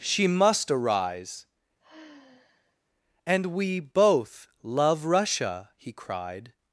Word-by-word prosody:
She 205 - +2
must 200 +4 +3
arise. 90 -7 -3 1.8
And 185 +2 0
we 190 -2 -2
both 180 - +1 0.2
love 150 +7 0
Russia." 165 - -1
He - - -15
cried. 90 +6 -11
155 Hz, 90 wpm, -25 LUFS, -, 1.8 s, must